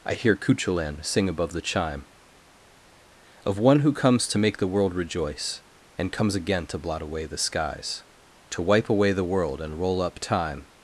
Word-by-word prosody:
I - - -2
hear - - +4
Cuchulain 80 -4 -1
sing 95 +2 +2
above 80 - -3
the - - -5
chime 70 -5 -2 1.4
Of 100 0 -1
One 135 +6 +7
Who 150 -1 +4
comes 125 -5 +4
to 105 - +1
make 105 0 +3
the 100 - -1
world 95 -1 +1
rejoice, 90 -3 -4 0.4
And 90 +1 -3
comes 105 -1 0
again 90 -3 -1
to - - -6
blot 80 -1 -6
away 80 +1 -7
the - - -11
skies, - - -2 0.5
To - - -4
wipe 105 +2 +4
away 100 -3 +4
the 95 -1 0
world 95 -2 -1
and 75 0 -8
roll 90 +1 0
up 90 -1 -2
Time." - - -3
95 Hz, 185 wpm, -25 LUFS, 80-105 Hz, 1.4 s, One